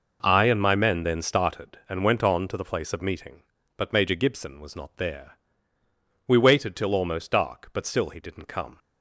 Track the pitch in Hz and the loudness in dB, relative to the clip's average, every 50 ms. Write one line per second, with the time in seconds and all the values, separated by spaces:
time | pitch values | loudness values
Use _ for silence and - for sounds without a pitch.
0 | _ _ _ _ - 98 92 98 107 120 117 104 101 98 98 101 107 110 92 85 | _ _ _ _ 2 4 6 6 6 4 2 2 2 2 2 4 2 2 0 0
1 | 82 85 82 82 82 - - 95 90 82 - - - _ - - _ - 95 92 | -2 -2 -4 -4 -6 -2 -2 0 0 0 -2 -6 -18 _ -20 -20 _ -10 -6 0
2 | 95 107 120 117 - 101 90 87 95 95 - 92 92 - - 85 78 - - 85 | 0 0 2 2 2 2 2 2 -2 -4 -6 -8 -6 -6 -6 -6 -4 -6 -8 -4
3 | 87 95 92 82 - - 67 - _ _ _ _ _ _ _ - 98 - - 107 | -4 -4 -4 -4 -8 -18 -20 -20 _ _ _ _ _ _ _ -8 -6 0 2 2
4 | 98 85 92 85 131 135 127 - - 76 67 73 73 73 - 78 71 - _ - | 2 2 0 0 0 -2 -2 -4 -12 -12 -14 -14 -16 -14 -12 -14 -14 -14 _ -6
5 | 92 85 73 69 69 - - _ _ _ _ _ _ _ _ _ _ _ _ _ | -6 -6 -6 -8 -16 -20 -20 _ _ _ _ _ _ _ _ _ _ _ _ _
6 | _ _ _ _ _ - 127 120 117 131 143 147 - 107 87 - 110 98 101 95 | _ _ _ _ _ 4 4 6 8 8 6 6 0 -6 -6 -4 -2 0 0 0
7 | 90 87 82 85 - - - 107 85 62 60 _ - - _ 101 - - - 127 | 0 0 -4 -6 -4 0 0 0 0 -2 -6 _ -20 -8 _ -8 -6 -2 -2 -2
8 | 101 71 - 85 - 90 - - - - - 95 76 60 - _ _ _ _ _ | -2 -2 -8 -14 -16 -14 -16 -16 -18 -10 -8 -8 -8 -8 -12 _ _ _ _ _